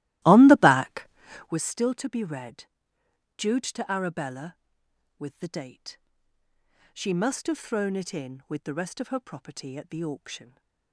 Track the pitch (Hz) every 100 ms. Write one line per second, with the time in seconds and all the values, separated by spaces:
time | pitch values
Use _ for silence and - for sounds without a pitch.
0 | _ _ 156 208 277 285 156 131 - -
1 | - _ - - - 160 - - 240 254
2 | 262 233 190 139 123 - - _ _ _
3 | _ _ _ - 214 254 - - 214 190
4 | 185 165 139 127 165 - _ _ _ _
5 | _ _ 147 _ 170 165 131 - - -
6 | _ _ _ _ _ _ _ _ _ -
7 | 202 175 233 262 - 320 - 220 202 190
8 | 180 165 131 131 _ 147 - 147 180 -
9 | 254 254 - 135 - - 135 135 156 160
10 | 165 139 - - 117 _ _ _ _